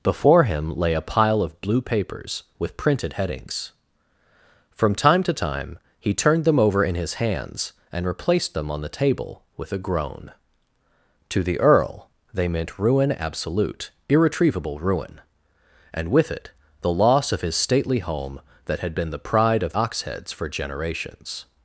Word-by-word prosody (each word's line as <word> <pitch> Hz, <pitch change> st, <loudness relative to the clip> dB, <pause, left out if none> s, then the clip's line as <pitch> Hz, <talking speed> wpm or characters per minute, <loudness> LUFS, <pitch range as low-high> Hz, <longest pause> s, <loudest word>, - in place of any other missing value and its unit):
Before -, -, +6 dB
him 80 Hz, +2 st, -3 dB
lay 85 Hz, -1 st, +1 dB
a 80 Hz, -, -1 dB
pile 110 Hz, -1 st, +3 dB
of 85 Hz, -, -8 dB
blue 105 Hz, +6 st, +1 dB
papers 110 Hz, -6 st, -4 dB
with -, -, -5 dB
printed 145 Hz, -4 st, 0 dB
headings. 95 Hz, -2 st, -5 dB, 1.0 s
From 105 Hz, -2 st, +2 dB
time 145 Hz, -, +6 dB
to 175 Hz, -, 0 dB
time 70 Hz, -, -5 dB, 0.2 s
he 100 Hz, -, -1 dB
turned 155 Hz, +2 st, +4 dB
them 160 Hz, -2 st, +4 dB
over 100 Hz, -2 st, +4 dB
in 95 Hz, -3 st, -1 dB
his 85 Hz, -2 st, -4 dB
hands 115 Hz, -4 st, -3 dB, 0.2 s
and 85 Hz, +1 st, -4 dB
replaced 175 Hz, -, 0 dB
them 75 Hz, -1 st, -4 dB
on 75 Hz, -, -5 dB
the 75 Hz, -, -7 dB
table 140 Hz, -2 st, -2 dB
with -, -, -8 dB
a -, -, -1 dB
groan. 85 Hz, -7 st, -5 dB, 1.0 s
To 95 Hz, -, 0 dB
the 90 Hz, 0 st, -2 dB
earl -, -, +4 dB, 0.2 s
they 90 Hz, -1 st, 0 dB
meant 85 Hz, +2 st, -5 dB
ruin 135 Hz, +6 st, +3 dB
absolute, 80 Hz, -, -4 dB, 0.2 s
irretrievable 155 Hz, -, +2 dB
ruin, 90 Hz, -3 st, -3 dB, 0.7 s
and 80 Hz, 0 st, -4 dB
with -, -, +4 dB
it -, -, -10 dB, 0.3 s
the 85 Hz, +2 st, 0 dB
loss 125 Hz, +9 st, +4 dB
of -, -, -3 dB
his 80 Hz, -2 st, -1 dB
stately 130 Hz, -1 st, +2 dB
home 70 Hz, -6 st, -7 dB, 0.3 s
that -, -, -3 dB
had 85 Hz, -3 st, -5 dB
been 85 Hz, -3 st, -2 dB
the 75 Hz, -, -7 dB
pride 110 Hz, +5 st, +2 dB
of -, -, -4 dB
Oxheads -, -, -3 dB
for -, -, -6 dB
generations. 80 Hz, +4 st, -6 dB
95 Hz, 160 wpm, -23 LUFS, 80-125 Hz, 1.0 s, Before